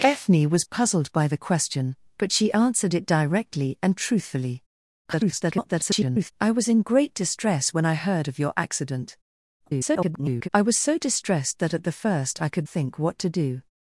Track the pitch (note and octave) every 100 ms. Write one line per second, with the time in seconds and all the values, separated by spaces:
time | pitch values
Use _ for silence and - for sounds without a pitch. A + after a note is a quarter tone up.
0 | C4 C#4+ - E3+ D3+ E3+ - - A#3+ F3+
1 | C#3 D#3+ D3+ D3 - E3 - C#3 C3 C3+
2 | - - G3+ - G#3+ G#3+ B3 A#3 G3 E3+
3 | - D#3+ D3 F#3+ - D3 C3+ - F#3+ F#3
4 | - A3 - C3+ B2+ B2 _ _ _ _
5 | - D#3+ G3+ - E3+ A3+ - E3 - -
6 | C3 B2+ E3+ _ G#3+ A#3 A#3 A3+ G3+ B3+
7 | D4 - F3+ - A3 E3 - D#3+ D#3+ D#3+
8 | E3+ F3 D3 C3+ C#3+ - E3+ - C3+ C3
9 | A#2 - _ _ _ _ _ C#3 B2+ D4+
10 | F3+ D#3 C#3 A#2+ F3+ G3+ G#3 A3+ - D#4+
11 | C#4 - - E3+ C3 - E3 E3 F3 -
12 | A3 E3+ C3+ - D#3 - D3+ E3+ C3+ -
13 | D#3 - F3+ F3 C#3 B2+ _ _